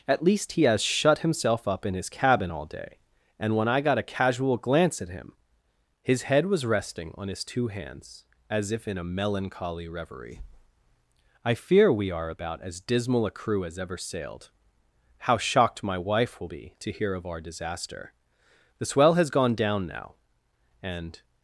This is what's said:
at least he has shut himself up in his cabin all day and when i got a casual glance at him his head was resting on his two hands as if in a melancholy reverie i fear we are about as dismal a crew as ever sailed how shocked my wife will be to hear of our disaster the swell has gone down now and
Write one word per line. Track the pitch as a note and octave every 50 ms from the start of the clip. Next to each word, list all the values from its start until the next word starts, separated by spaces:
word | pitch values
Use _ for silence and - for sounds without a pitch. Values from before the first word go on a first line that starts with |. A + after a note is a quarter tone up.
| _
at | - C#3 - D3+
least | F3+ G#3 G3 - - -
he | E3+ D#3
has | B2 A2 G2+
shut | - - - - - D3+ D3+ -
himself | - E3 D3+ - - A#2 A#2 A2+ -
up | G2+ F#2+ - -
in | G#2 F#2
his | F#2 F2 -
cabin | - - - C3 B2+ G#2 F#2+ E2+
all | E2 D2+ D2+
day | D2 - - - - - _ _ _ _ _ _ _ _ -
and | G#2+ A2 A2
when | A2 A2 A#2
i | B2 C#3+
got | C#3+ D3+ C3+ -
a |
casual | - - - - C3 B2+ B2+ A#2 C3+ C3+ B2
glance | A2+ - A#2+ C3+ D#3 F#3 E3 - -
at | G2+ E2+
him | F#2 D#2 - - _ _ _ _ _ _ _ _ _ _ _ _ _ _
his | _ - C3 B2
head | - - C3+ C#3+ D#3+
was | G3 G3+ E3 B2+
resting | A#2 A2 G2 - - - - E2+ D#2+ -
on | - G2 G2
his | F#2 - -
two | - - B2 A#2+
hands | A2+ G2 G2+ D#2 C2 B1+ - - - - - _ _ _ _ _ _
as | G#2+ G#2+ G#2 G2
if | A2+ A2+ - A2
in | G2
a | F2+
melancholy | E2+ F2 F2 F#2+ G2+ G#2 G2+ F#2+ F#2+ F#2 - - F2+ F2 E2+ E2+ E2+
reverie | E2 E2 E2+ E2 - - C2 A#1+ A1+ - - - - - - _ _ _ _ _ _ _ _ _ _ _ _ _ _ _ _ _
i | A#2+
fear | A#2+ - - - F3+ G3 G#3+ G3
we | B2 G#2 G2+ F#2
are | F2 D#2+ E2 E2
about | E2 - E2+ E2 E2 -
as | - F#2+ F2 F2+
dismal | _ - A#2+ B2 A#2+ B2+ B2 A#2+ A2
a | G2
crew | _ - - A#2 G#2+ G2 F2+
as | E2+ E2+
ever | F#2+ F#2 E2+ F#2
sailed | F2 - - - F2 D#2+ A1+ A1 - - _ _ _ _ _ _ _ _ _ _ _ _ _ _ _
how | - - B2
shocked | G#2 - - - C3 A#2 A#2 - - -
my | G2+ F#2 F#2
wife | F2 G2 G#2 A2 B2 A2 - -
will | F2+
be | E2+ F2 C#2+ A1+ - _ _
to | - A2
hear | G2+ - A2 G2+ F#2+
of | F#2 F2
our | F2+ E2+ E2
disaster | D#2 E2+ E2 - E2 E2 F2 - - - - - G1+ - _ _ _ _ _ _ _ _ _ _ _ _ _ _
the | B2
swell | - - C#3 C#3+ D#3+ E3+
has | F3 F3 C#3
gone | - D3 C3 A#2+ A#2
down | G#2 A2+ G#2 G#2 G2+ F#2
now | E2 - A1+ G1+ - - _ _ _ _ _ _ _ _ _ _ _ _ _
and | - F#2+ F2 F2 E2+ E2 - - _ _ _ _